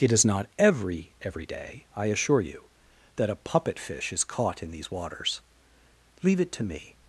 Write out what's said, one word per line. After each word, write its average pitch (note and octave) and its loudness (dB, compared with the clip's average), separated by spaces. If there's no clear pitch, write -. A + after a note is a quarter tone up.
It B2+ 6
is A2 6
not G2+ 2
every G2+ 2
every D#2+ -6
day, - -12
I G#2 -2
assure A2 4
you, - -8
that A2 2
a G2+ -2
puppet - 0
fish - -8
is F2+ -2
caught - -2
in E2 -8
these D#2+ -12
waters. - -6
Leave F#3 4
it F3 0
to - -6
me. D#2+ -8